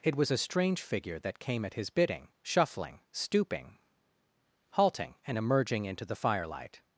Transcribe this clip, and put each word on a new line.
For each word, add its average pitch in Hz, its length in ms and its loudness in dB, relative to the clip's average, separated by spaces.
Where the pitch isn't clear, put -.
It 156 120 2
was 143 160 2
a 131 60 4
strange 180 440 0
figure 90 380 -4
that 95 180 -6
came 120 260 -4
at 98 120 -6
his 107 160 -4
bidding, 160 380 0
shuffling, - 600 0
stooping, - 680 -2
halting, - 440 2
and 123 100 -2
emerging 113 480 2
into 95 200 -6
the 101 100 -4
firelight. 82 680 -2